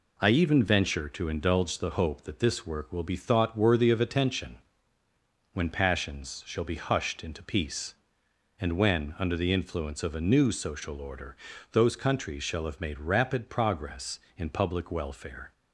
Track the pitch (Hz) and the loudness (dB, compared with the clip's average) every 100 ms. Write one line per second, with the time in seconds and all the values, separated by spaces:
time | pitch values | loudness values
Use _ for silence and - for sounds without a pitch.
0 | _ _ 101 131 170 147 101 104 92 85 | _ _ 4 6 6 4 6 4 4 0
1 | 76 - 82 78 90 92 87 - 87 - | -6 -4 -2 0 4 4 2 -2 -4 0
2 | 82 71 - 76 117 - - 78 - 87 | 0 -2 -12 0 0 0 -6 -8 -6 -6
3 | 82 92 - 113 110 107 110 117 117 110 | -4 -6 2 2 2 4 6 6 4 4
4 | 117 143 131 - 85 - _ _ _ _ | 2 0 0 -2 -8 -16 _ _ _ _
5 | _ _ _ _ _ 95 87 - 95 87 | _ _ _ _ _ -4 -4 2 2 2
6 | - 71 71 - - - 85 82 - 95 | -4 -8 -12 -14 -10 -8 -6 -8 -2 -2
7 | - - 82 78 - 107 71 - - _ | -2 -8 -10 -12 -4 -2 -2 -6 -10 _
8 | _ _ _ _ _ _ 92 85 107 87 | _ _ _ _ _ _ -4 2 4 2
9 | 73 76 92 85 90 95 90 90 76 76 | -2 -4 -2 0 2 0 0 -4 -4 -4
10 | 87 78 87 135 131 - 80 71 - 71 | -6 -2 2 4 4 0 -6 -8 -10 -10
11 | 69 67 69 - - - - 113 120 - | -10 -10 -14 -14 -18 -18 -2 4 4 2
12 | 135 135 - 71 - 85 80 78 80 69 | -2 -2 -4 -8 -6 -4 -4 -4 -8 -6
13 | 76 101 131 127 107 - 110 82 71 69 | 0 2 2 -2 -4 -2 0 -2 -8 -10
14 | - - _ - 80 - 95 87 80 82 | -12 -12 _ -8 -6 -2 0 -2 -4 -6
15 | 71 73 - 64 62 _ _ | -6 -10 -14 -14 -18 _ _